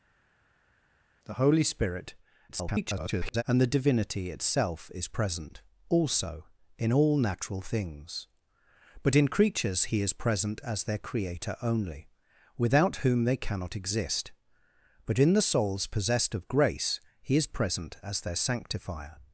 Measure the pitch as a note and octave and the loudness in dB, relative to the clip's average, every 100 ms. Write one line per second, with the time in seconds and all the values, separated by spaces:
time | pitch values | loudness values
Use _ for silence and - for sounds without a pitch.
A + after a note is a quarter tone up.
0 | _ _ _ _ _ _ _ _ _ _ | _ _ _ _ _ _ _ _ _ _
1 | _ _ - G2+ C3+ D#3+ D3+ - F#2+ F2+ | _ _ -12 2 4 4 2 0 -2 -2
2 | - - _ _ _ - F2 G2+ - G2 | -10 -20 _ _ _ -8 -2 -2 -2 -6
3 | E2+ G2 - A#2 A#2+ B2 B2+ C#3 C3+ A#2+ | -2 -2 -2 -2 2 2 4 2 2 2
4 | G#2 G2+ F#2 D#2 - C#3+ G2+ E2 - F#2 | 0 -4 -6 -6 -2 0 0 -4 -10 -10
5 | - - G#2 E2+ D2+ - - _ - E3+ | -6 -2 -2 -2 -10 -14 -20 _ 0 2
6 | D#3 - F2 D#2 - _ _ - A2+ C3 | 2 0 -4 -10 -16 _ _ -2 2 4
7 | D3+ D3 A2+ F2+ - F#2+ - A2+ F2+ D2 | 6 4 2 0 -6 -6 -4 -4 -4 -10
8 | D2+ - - _ _ _ _ _ - - | -12 -14 -14 _ _ _ _ _ -20 -2
9 | C#3 C#3 C#3+ - G#3+ - G#2 F#2 - G#2+ | 4 4 4 4 4 4 -2 -2 0 0
10 | G2+ - A#2 G#2 G#2 G#2+ C3 G#2+ - G#2+ | 0 0 0 0 -2 -4 -6 -4 -4 -6
11 | - A#2 F#2 F2 - - A#2 A#2 F#2 D2+ | -4 -4 -4 -6 -8 -4 -2 0 -2 -6
12 | - _ _ _ _ - A#2+ C#3 F3+ - | -16 _ _ _ _ -2 4 6 4 2
13 | C3 B2 A#2 C3 - G2 F2+ G#2+ F#2 G#2+ | 2 4 2 2 0 -2 -4 -6 -4 -2
14 | F2+ - - - _ _ _ _ _ _ | -2 -4 -6 -18 _ _ _ _ _ _
15 | - A2 D3 G3+ - C#3+ G#2 G2 - A2 | -2 4 6 6 2 0 0 -2 -4 -2
16 | F#2+ A#2+ - G2 - C3 C3+ C2+ - - | 0 0 0 -4 -2 2 2 0 -6 -6
17 | - _ - C#3+ - - G2 - E2 - | -10 _ 0 0 0 -2 -2 -2 -8 -10
18 | F#2+ G2+ F2+ F2 - D#2 - - - D#2 | -8 -6 -6 -4 -4 -4 -6 -8 -6 -10
19 | D2 - - | -10 -16 -20